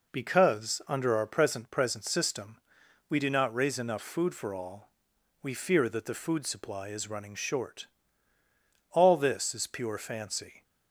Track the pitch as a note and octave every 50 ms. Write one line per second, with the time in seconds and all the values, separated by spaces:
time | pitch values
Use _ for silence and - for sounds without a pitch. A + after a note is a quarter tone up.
0 | _ _ - C3+ A#2 - - F3+ F#3+ D#3 A2 G#2+ A2+ G#2+ - - - - D3 C3+
1 | B2+ B2+ A2+ A2 A2 - - - D#3 C#3+ - B2 A2 _ - - C3 A#2 - A2+
2 | - - - F3 E3 - - - G2+ G#2 A2+ - _ _ _ _ _ _ _ _
3 | _ _ D#3 D3 C#3 C#3 C#3 C#3 C3+ A#2 A2+ A#2+ C3+ C#3+ B2+ B2 A#2+ A#2 A2 G#2
4 | - - - E3 F3 F3+ E3+ - - G#2+ F#2+ F#2 F2+ F2+ F#2+ G#2 - _ _ _
5 | _ _ _ _ _ _ _ _ - C#3 B2+ - - - F#3+ E3 B2 A2 A2+ A2
6 | - - A2+ - - - E3 D#3+ C3 - - G#2 - - G#2 G2 G2 G#2 G#2 G#2+
7 | G2+ G2+ G#2+ G#2 G2+ G2+ G#2 - - - D3+ C3 A2 - - - - _ _ _
8 | _ _ _ _ _ _ _ _ _ _ _ _ _ _ _ _ _ _ - E3
9 | F3+ F#3 F3+ D3+ C#3+ C3+ A2 - - - - A2 - - - - B2 A2 G#2 G2
10 | - - A#2+ A2 G#2+ G2 - - G2 E2 - - _ _ _ _ _ _